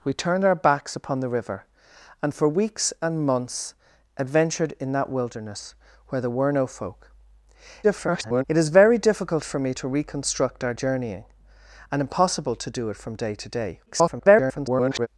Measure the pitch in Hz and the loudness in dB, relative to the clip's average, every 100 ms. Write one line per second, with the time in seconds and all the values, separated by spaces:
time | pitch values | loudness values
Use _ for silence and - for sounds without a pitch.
0 | 139 131 180 185 190 175 151 143 - - | -4 -4 -2 2 2 4 4 4 -2 -12
1 | - 135 131 120 107 98 _ _ _ - | -4 -4 0 -2 -4 -10 _ _ _ -20
2 | - - 147 - 151 156 214 - - - | -20 -6 -6 0 2 2 -2 -2 -6 -2
3 | 165 160 143 127 123 - - _ _ _ | -4 0 0 0 -2 -8 -10 _ _ _
4 | _ - 135 156 165 - 160 - 135 139 | _ -8 0 2 2 0 -4 -4 -4 -2
5 | - 131 123 117 107 101 - _ _ _ | -2 -4 -4 -8 -12 -14 -16 _ _ _
6 | _ 131 120 120 139 143 131 - 95 - | _ -4 -2 0 0 2 -2 -4 -12 -12
7 | _ _ _ _ _ _ - - 214 190 | _ _ _ _ _ _ -20 0 0 2
8 | 175 175 - 131 135 156 156 175 214 240 | -2 -2 0 -2 2 2 6 6 8 6
9 | 214 202 180 160 - 147 131 127 135 143 | 2 2 -2 -4 -2 -4 -2 -4 -4 -4
10 | 147 147 135 - 131 - 123 117 131 131 | -4 -6 -6 -2 -2 -2 -6 -2 -2 -2
11 | 120 95 - _ _ - - - - 143 | -4 -10 -14 _ _ -20 -20 -20 -6 -4
12 | 135 - 180 - 139 117 - 127 113 101 | -2 2 2 2 -4 -4 -6 -6 -6 -6
13 | - 110 113 104 110 120 104 80 _ - | -10 -6 -6 -6 -8 -6 -6 -8 _ 0
14 | 165 127 196 208 131 147 135 127 127 131 | 0 4 6 6 6 -2 -2 0 0 0
15 | 120 | -4